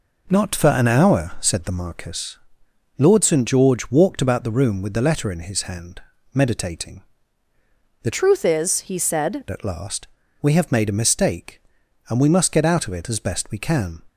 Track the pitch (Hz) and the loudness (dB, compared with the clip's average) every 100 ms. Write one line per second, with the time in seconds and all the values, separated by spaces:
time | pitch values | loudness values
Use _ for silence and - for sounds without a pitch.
0 | _ _ - 190 214 - 151 127 120 120 | _ _ 0 0 0 2 2 4 4 6
1 | 196 117 82 - - 101 92 90 87 - | 6 4 0 -4 -2 -2 -4 -6 -8 -10
2 | 85 - - - _ - _ _ _ - | -12 -10 -12 -14 _ -20 _ _ _ 2
3 | 143 214 - 151 113 131 131 120 - 131 | 4 4 4 0 2 4 4 2 0 4
4 | 185 - 127 123 117 113 131 95 101 107 | 4 2 0 0 -2 0 0 0 -4 -2
5 | 139 156 110 85 85 95 - 87 87 - | 0 -2 -4 -8 -6 -8 -8 -12 -14 -20
6 | - _ _ 131 131 110 90 82 - 92 | -20 _ _ -2 0 -2 -6 -8 -14 -16
7 | _ _ _ _ _ _ _ _ _ _ | _ _ _ _ _ _ _ _ _ _
8 | - - 381 392 190 156 170 - - 185 | -8 0 2 2 2 0 -2 -4 -4 -4
9 | - 160 156 277 - 95 101 85 85 - | -2 -2 -2 -6 -10 -8 -8 -8 -10 -12
10 | - _ _ _ 147 160 151 120 107 101 | -14 _ _ _ 2 2 2 0 0 0
11 | 117 - 185 87 - - _ _ _ _ | -2 0 0 -2 -14 -20 _ _ _ _
12 | - 117 147 180 - 156 156 175 - 90 | -4 2 4 4 4 2 2 0 -2 -8
13 | - 110 107 87 - 104 - 160 92 80 | -6 -6 -4 -6 -8 -8 -2 -2 -2 -10
14 | - | -18